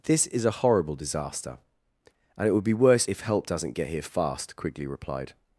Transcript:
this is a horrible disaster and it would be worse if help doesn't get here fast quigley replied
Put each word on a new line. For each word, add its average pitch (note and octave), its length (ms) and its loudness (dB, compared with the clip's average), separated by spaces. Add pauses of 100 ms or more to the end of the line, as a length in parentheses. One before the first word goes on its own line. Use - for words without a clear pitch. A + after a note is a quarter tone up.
this D#3 240 2
is A#2 180 -2
a A2+ 60 4
horrible F#2+ 440 2
disaster C#2 640 -8 (760)
and G#2 100 0
it G#2+ 40 4
would G2+ 120 2
be A2 100 2
worse A#2+ 340 6
if G2 140 -4
help G#2+ 260 0
doesn't D#2+ 280 -4
get D#2 140 -4
here D#2 140 -4
fast D2 540 -4
quigley C#2+ 320 -8
replied C2+ 460 -8 (260)